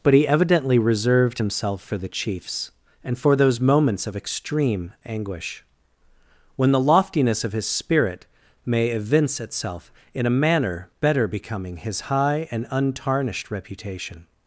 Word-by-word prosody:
But 140 Hz, -, +5 dB
he 145 Hz, +2 st, +7 dB
evidently 150 Hz, -5 st, +4 dB
reserved 120 Hz, +2 st, +3 dB
himself 100 Hz, -3 st, -2 dB
for 105 Hz, -, -5 dB
the 95 Hz, 0 st, -7 dB
chiefs, 95 Hz, -4 st, -5 dB, 0.3 s
and 125 Hz, 0 st, -4 dB
for 140 Hz, +2 st, +5 dB
those 135 Hz, -3 st, +4 dB
moments 135 Hz, -6 st, +3 dB
of 105 Hz, -1 st, -7 dB
extreme 105 Hz, -5 st, -2 dB
anguish, 105 Hz, -7 st, -7 dB, 0.9 s
when 130 Hz, +1 st, +4 dB
the 135 Hz, -, +4 dB
loftiness 140 Hz, -, +3 dB
of 115 Hz, -, -3 dB
his 110 Hz, -2 st, -3 dB
spirit -, -, 0 dB, 0.4 s
may 115 Hz, -1 st, +1 dB
evince 120 Hz, +6 st, +1 dB
itself 90 Hz, -6 st, -7 dB, 0.2 s
in 120 Hz, -, -1 dB
a -, -, +2 dB
manner 125 Hz, -, +1 dB
better 150 Hz, -6 st, +3 dB
becoming 95 Hz, -3 st, -7 dB
his 105 Hz, +2 st, -5 dB
high 145 Hz, +3 st, 0 dB
and 115 Hz, +1 st, -4 dB
untarnished 135 Hz, -2 st, -2 dB
reputation. 95 Hz, -4 st, -9 dB
120 Hz, 140 wpm, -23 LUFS, 105-135 Hz, 0.9 s, he